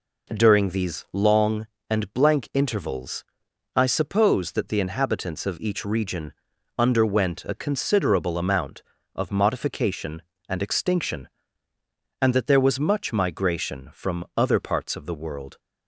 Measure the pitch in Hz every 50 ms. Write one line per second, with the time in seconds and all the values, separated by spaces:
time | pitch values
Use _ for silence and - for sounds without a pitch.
0 | _ _ _ _ _ - 113 101 113 110 104 104 101 95 85 98 90 90 80 -
1 | - _ - 98 101 107 107 107 107 107 110 107 107 _ _ _ _ _ 110 107
2 | 110 101 _ 123 139 151 156 143 - - - 135 143 135 117 101 80 80 67 64
3 | 65 - - - _ _ _ _ _ _ _ _ _ _ _ 127 131 127 - -
4 | 151 _ - 208 226 196 135 98 87 - _ 113 101 - 110 104 95 92 95 120
5 | 139 117 113 92 - 92 78 - - 101 87 76 - 107 98 - - 101 107 113
6 | 107 98 95 87 78 76 - _ _ _ _ _ _ _ _ - 117 127 120 113
7 | 113 107 98 107 95 90 85 - - - 101 _ - 143 143 - - - 208 202
8 | 160 123 101 90 78 87 82 87 87 95 98 90 73 67 - - _ _ _ _
9 | _ _ _ - 101 - 101 98 101 107 131 123 - 139 - - 131 101 92 -
10 | - 78 78 82 _ _ _ _ _ - 95 87 95 - - - - - 180 180
11 | - - - 71 64 - _ _ _ _ _ _ _ _ _ _ _ _ _ _
12 | _ _ _ _ 131 131 113 131 - - 139 139 131 135 127 131 147 170 208 202
13 | - - - 104 92 90 80 - 98 90 85 82 - - - 65 67 73 - _
14 | - 98 87 87 85 _ _ - 127 123 123 98 - - 90 73 - - - 82
15 | 71 80 85 73 80 80 73 71 69 67 - _ _ _ _ _ _